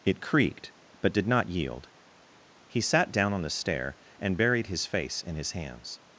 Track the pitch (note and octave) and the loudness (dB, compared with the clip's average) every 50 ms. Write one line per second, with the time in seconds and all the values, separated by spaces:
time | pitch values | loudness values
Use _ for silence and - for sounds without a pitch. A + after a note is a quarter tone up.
0 | _ G2+ F#2 - - - - D3+ A2+ C#2 - - - - - - - - - - | _ 2 0 0 -2 2 4 4 4 4 0 -6 -16 -18 -18 -20 -20 -20 -10 0
1 | - G2 - G#2 F#2 G#2+ B2+ A#2+ - - F2 F2+ D2+ B1+ A#1+ B1+ C#2 - - - | 0 2 2 4 2 4 2 2 2 0 -2 -2 -2 -2 -4 -8 -12 -16 -20 -20
2 | - - - - - - - - - - - - - - - A#2+ A2 - - D#3+ | -20 -20 -20 -20 -20 -20 -20 -20 -20 -20 -20 -20 -20 -4 -2 -2 0 2 2 2
3 | F3+ - - G#2 G2 G2+ G2+ F#2+ E2 D2 - - - G2 E2 C2 B1+ C#2 C#2 - | 2 2 2 2 2 4 2 0 -2 -2 -4 -2 -2 0 0 0 -2 -4 -8 -10
4 | - - - - - G2 F#2 E2 A2 A#2+ B2 A#2 G#2+ E2+ F#2 D#2+ - - - F#2+ | -18 -20 -12 -4 -2 -2 2 2 4 4 4 2 0 -2 -4 -6 -4 -2 -2 -4
5 | C#2+ B1+ - - - F2 D#2+ D#2 D2+ - - F2 D#2+ C2+ B1 A#1+ - - - - | -4 -4 -6 -8 -8 -6 -6 -6 -6 -6 -6 -6 -8 -8 -10 -12 -14 -16 -16 -16
6 | - - - | -20 -20 -20